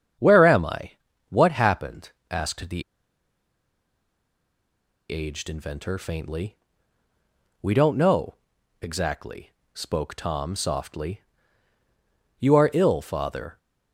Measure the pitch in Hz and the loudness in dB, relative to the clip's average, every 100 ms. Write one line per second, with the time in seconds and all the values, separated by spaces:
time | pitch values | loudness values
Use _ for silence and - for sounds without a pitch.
0 | _ _ 151 202 165 117 76 - - _ | _ _ 6 8 8 6 2 -6 -12 _
1 | _ _ _ 98 170 143 113 92 69 - | _ _ _ 2 2 4 2 2 -6 -12
2 | - _ _ 85 78 - 85 87 - _ | -20 _ _ -6 -6 -8 -8 -8 -10 _
3 | _ _ _ _ _ _ _ _ _ _ | _ _ _ _ _ _ _ _ _ _
4 | _ _ _ _ _ _ _ _ _ _ | _ _ _ _ _ _ _ _ _ _
5 | - 80 78 73 - 80 73 71 - 95 | -10 -6 -6 -8 -10 -10 -10 -10 -6 -6
6 | - 80 - 78 104 _ _ _ _ _ | -6 -8 -6 -6 -6 _ _ _ _ _
7 | _ _ _ _ _ _ 95 110 151 117 | _ _ _ _ _ _ 0 4 2 4
8 | 180 104 - _ _ _ _ _ 87 80 | 2 2 -4 _ _ _ _ _ -10 -4
9 | 80 73 57 50 - _ _ - - 80 | -4 -4 -12 -16 -18 _ _ -16 -4 -4
10 | 73 - 85 76 76 98 - 69 - - | -4 -8 -6 -4 -6 -6 -4 -6 -8 -10
11 | 78 101 _ _ _ _ _ _ _ _ | -8 -10 _ _ _ _ _ _ _ _
12 | _ _ _ _ 131 147 151 160 180 80 | _ _ _ _ 4 6 4 2 2 0
13 | - 78 71 64 53 - _ _ _ | -4 -6 -6 -8 -12 -16 _ _ _